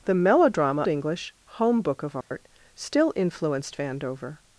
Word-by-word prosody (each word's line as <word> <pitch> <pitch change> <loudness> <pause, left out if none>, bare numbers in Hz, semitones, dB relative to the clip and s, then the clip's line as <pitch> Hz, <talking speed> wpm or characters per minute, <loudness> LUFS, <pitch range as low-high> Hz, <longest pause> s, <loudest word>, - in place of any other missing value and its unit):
The 190 - +2
melodrama 180 - +4
English 155 +3 -3 0.2
"Home 230 0 +3
Book 145 -6 -3
of 145 -2 -8
Art" 130 - -10 0.3
still 310 +1 +1
influenced 155 -6 -3
Vandover. 140 +1 -7
155 Hz, 130 wpm, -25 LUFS, 140-195 Hz, 0.3 s, melodrama